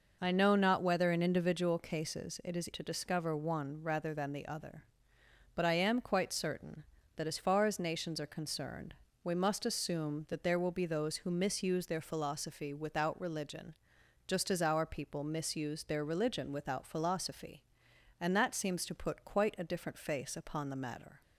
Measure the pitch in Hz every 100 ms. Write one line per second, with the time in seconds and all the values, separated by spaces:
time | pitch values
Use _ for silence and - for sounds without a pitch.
0 | _ _ 180 185 202 202 190 190 180 175
1 | 175 170 175 180 175 170 175 170 - 160
2 | 160 - - - 180 175 165 - 151 -
3 | - 180 165 151 156 160 139 151 160 156
4 | 156 151 143 143 - 151 151 151 - _
5 | _ _ - - - - 170 170 196 247
6 | - 190 175 - 156 - 151 156 - -
7 | _ - 156 - - 196 214 196 170 170
8 | - 160 147 - 151 - 131 - - -
9 | _ _ 175 175 190 208 233 - - 170
10 | 151 147 156 160 175 175 180 175 175 156
11 | 151 - 180 175 196 - 185 180 175 165
12 | - 160 143 143 160 - 147 143 151 156
13 | 156 - 180 156 143 - - - _ _
14 | _ _ - 185 - 185 160 156 160 -
15 | 143 147 147 160 - 160 151 156 - 151
16 | 151 165 240 170 135 139 147 131 - 160
17 | 165 185 - - - - _ _ _ -
18 | - _ 175 196 247 - 196 180 - 170
19 | - - - 202 214 - 165 175 - -
20 | - 143 139 165 - 156 139 135 127 107
21 | - - _